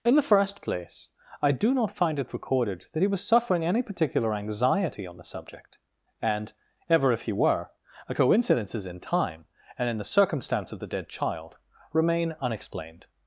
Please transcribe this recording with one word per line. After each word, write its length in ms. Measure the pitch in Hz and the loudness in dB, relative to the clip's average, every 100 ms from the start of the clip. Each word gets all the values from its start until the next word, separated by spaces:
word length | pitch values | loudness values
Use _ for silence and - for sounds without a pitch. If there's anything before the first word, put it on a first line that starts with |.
In 120 | 240 | 4
the 80 | 294 | 2
first 400 | - 202 196 - | 6 4 4 -4
place, 460 | - 90 87 - - _ - - | -4 -4 -4 -12 -14 _ -20 -2
I 80 | 143 | 0
do 240 | 135 226 | 2 2
not 200 | 269 220 | 2 -2
find 220 | - 165 147 | 0 0 0
it 160 | 131 | -4
recorded 540 | 120 - 131 110 90 - | -6 -2 0 0 -4 -6
that 80 | 156 | 0
he 60 | 196 | 0
was 160 | 196 | 0
suffering 400 | - 240 240 180 | 2 2 4 0
any 200 | 165 214 | 2 0
particular 500 | - 190 151 135 113 | -2 -2 0 2 0
anxiety 720 | 104 104 104 123 180 180 - | -2 -2 0 2 2 0 -4
on 140 | 92 90 | -10 -10
the 60 | |
subject; 540 | - 90 - - _ - _ _ _ _ | -10 -10 -10 -18 _ -20 _ _ _ _
and, 320 | 113 107 107 _ _ _ _ | -2 -2 -6 _ _ _ _
ever 240 | 165 135 | 4 4
if 100 | 113 | 2
he 120 | - | 0
were, 340 | 101 151 92 90 _ _ - - | 2 2 2 -4 _ _ -20 -6
a 60 | |
coincidences 760 | 131 131 208 226 135 107 113 92 | 2 4 4 4 0 0 -4 -6
in 140 | 90 | -10
time 460 | - 180 110 80 - _ - - | -2 -2 -2 -6 -20 _ -20 -4
and 140 | 123 | -2
in 80 | 113 | -2
the 60 | |
circumstance 680 | 101 - 196 143 - 110 95 | 2 4 4 0 -2 -2 -2
of 60 | 98 | -8
the 80 | 98 | -6
dead 220 | 98 87 | -6 -6
child 500 | - 135 82 82 - _ _ - | -6 -4 -4 -10 -20 _ _ -4
remain 420 | 160 165 170 165 156 | 0 0 0 -4 -4
unexplained. 680 | 127 110 - 95 80 82 - _ | -4 -4 -6 -8 -10 -16 -20 _